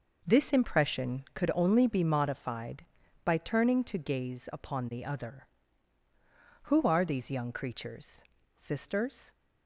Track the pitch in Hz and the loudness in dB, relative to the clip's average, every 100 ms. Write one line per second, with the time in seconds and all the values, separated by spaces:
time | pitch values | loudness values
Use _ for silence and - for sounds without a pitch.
0 | _ _ 170 240 - 262 233 160 147 - | _ _ 4 4 6 2 4 2 2 0
1 | 127 131 - - 170 - 175 220 247 202 | -4 -4 -8 -2 0 2 4 6 4 2
2 | 165 151 143 135 - 117 120 131 - _ | 2 2 0 -2 -6 -6 -8 -12 -16 _
3 | _ _ - 165 - 226 233 254 240 185 | _ _ 0 0 0 2 2 2 0 -6
4 | 143 135 127 127 - - - 139 123 120 | -2 -4 -4 -6 -8 -10 -6 -4 -4 -6
5 | 123 143 117 131 - _ _ _ _ _ | -6 -6 -8 -12 -20 _ _ _ _ _
6 | _ _ _ _ - _ - 302 254 160 | _ _ _ _ -20 _ 2 2 4 2
7 | 180 135 - 131 120 - 131 - 117 117 | 2 -2 -2 -4 -4 -6 -8 -8 -10 -12
8 | - - - _ _ - - 147 - 202 | -14 -16 -20 _ _ -10 -6 -4 -2 -2
9 | 247 - - _ _ _ | -2 -6 -12 _ _ _